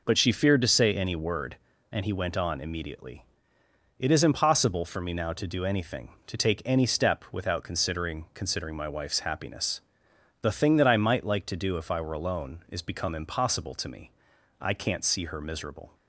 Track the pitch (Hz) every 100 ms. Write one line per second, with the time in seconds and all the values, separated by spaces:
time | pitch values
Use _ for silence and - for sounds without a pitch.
0 | - 113 127 107 147 143 117 - 113 95
1 | 92 85 80 82 62 - _ _ _ 123
2 | 95 92 90 95 87 71 78 82 73 -
3 | 64 65 _ _ _ _ _ _ _ _
4 | 131 156 160 135 156 156 120 90 82 -
5 | 87 85 82 82 90 92 92 98 85 67
6 | 57 - - - 117 107 123 131 123 -
7 | 113 82 - 95 92 85 - 90 - 87
8 | 85 80 80 - 92 92 80 78 76 73
9 | 73 - 82 76 67 57 - - _ _
10 | _ _ _ _ 113 - 147 156 131 113
11 | 107 123 - 104 - 90 95 85 - 85
12 | 80 78 87 90 76 85 - 90 - -
13 | 92 80 78 - 127 - 76 - 71 52
14 | - _ _ _ _ _ 95 104 - 82
15 | - - 80 78 76 80 76 76 - _